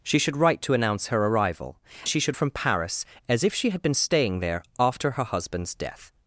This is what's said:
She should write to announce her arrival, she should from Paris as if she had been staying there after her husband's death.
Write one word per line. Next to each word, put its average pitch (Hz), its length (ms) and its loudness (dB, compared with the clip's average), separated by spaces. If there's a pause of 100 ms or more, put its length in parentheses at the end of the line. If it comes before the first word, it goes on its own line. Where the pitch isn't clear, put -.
She - 160 2
should 143 180 0
write 160 260 2
to 139 100 0
announce 110 340 0
her 107 200 2
arrival, 95 500 -2 (300)
she - 120 0
should 143 180 -2
from 139 180 0
Paris 92 540 -2 (240)
as 120 140 2
if 202 100 2
she - 160 0
had 185 140 -4
been 147 100 2
staying 120 460 2
there 87 240 -2 (160)
after 127 320 2
her 127 140 -2
husband's 87 500 -4
death. - 380 -10 (140)